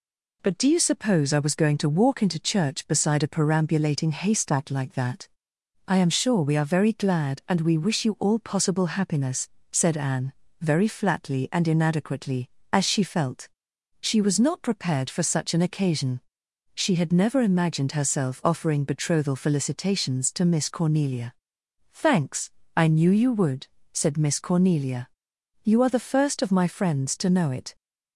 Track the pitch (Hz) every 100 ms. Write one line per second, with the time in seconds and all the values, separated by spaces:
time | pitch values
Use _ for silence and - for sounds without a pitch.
0 | _ _ _ _ 202 175 262 339 - 285
1 | 214 180 143 147 147 - 156 147 151 156
2 | 247 - 202 156 - 208 147 - - 156
3 | 156 147 147 - 151 156 156 156 151 143
4 | 160 147 190 220 - 143 - 135 131 -
5 | 123 196 - _ _ _ _ _ - 190
6 | 175 - 254 226 143 147 143 175 214 214
7 | 196 170 143 135 - 180 160 160 180 220
8 | 226 202 202 220 - 196 - 180 175 196
9 | 185 151 135 127 - - _ - 180 151
10 | 139 131 131 - - _ 160 156 214 -
11 | 196 - - 135 131 175 165 160 160 160
12 | - 135 - 127 127 - _ 196 - -
13 | 180 180 135 - - _ _ _ _ _
14 | - 220 202 175 262 359 - 220 175 139
15 | 131 - 160 165 - 165 175 - 190 147
16 | 131 127 _ _ _ _ _ - - 170
17 | 170 175 214 269 226 180 170 - 135 151
18 | 139 151 131 127 165 160 165 147 139 143
19 | - 165 143 135 160 143 - 143 190 196
20 | - 127 131 - 175 165 - - 160 156
21 | 139 123 120 _ _ _ _ _ _ -
22 | 320 226 131 - - - - - 160 156
23 | 170 208 254 220 165 135 - _ - -
24 | 170 147 151 - - 180 185 160 135 127
25 | 123 _ _ _ _ _ - 226 254 247
26 | - 269 285 - 190 185 175 - 185 139
27 | 135 - 214 180 156 127 - - _ _
28 | _